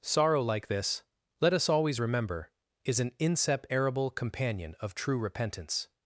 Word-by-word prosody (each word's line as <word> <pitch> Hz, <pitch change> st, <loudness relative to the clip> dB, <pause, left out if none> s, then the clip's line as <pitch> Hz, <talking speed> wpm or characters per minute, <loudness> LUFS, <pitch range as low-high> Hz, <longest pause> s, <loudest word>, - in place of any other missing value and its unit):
Sorrow 155 Hz, -1 st, +4 dB
like 110 Hz, -3 st, -1 dB
this, 100 Hz, -2 st, -1 dB, 0.4 s
let 170 Hz, +3 st, +6 dB
us 180 Hz, -1 st, +3 dB
always 155 Hz, -5 st, +3 dB
remember, 115 Hz, -8 st, -1 dB, 0.4 s
is 125 Hz, -1 st, +2 dB
an 125 Hz, 0 st, -2 dB
insep 155 Hz, -4 st, +2 dB
arable 135 Hz, 0 st, +1 dB
companion 110 Hz, -10 st, -4 dB
of 105 Hz, -3 st, -7 dB
true 135 Hz, -2 st, -1 dB
repentance. 100 Hz, -6 st, -3 dB
125 Hz, 150 wpm, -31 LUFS, 105-140 Hz, 0.4 s, let